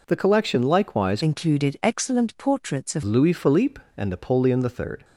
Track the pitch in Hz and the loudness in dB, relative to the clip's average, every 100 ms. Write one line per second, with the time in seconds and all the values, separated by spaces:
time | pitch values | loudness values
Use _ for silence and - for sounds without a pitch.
0 | - 165 190 214 - 127 127 180 208 110 | -2 0 2 2 2 0 2 2 0 -2
1 | 95 107 156 147 165 143 143 - 226 - | 0 0 -2 -2 0 0 0 0 -4 -2
2 | - 247 233 - 277 277 - 135 - 156 | -2 0 -2 -2 -2 -2 -4 -6 -6 -6
3 | 104 117 160 170 147 151 269 - _ - | 0 2 2 2 2 2 0 -4 _ -6
4 | 98 90 - 127 127 127 123 - - - | -6 -6 -2 2 2 0 -2 -6 -10 -10
5 | _ | _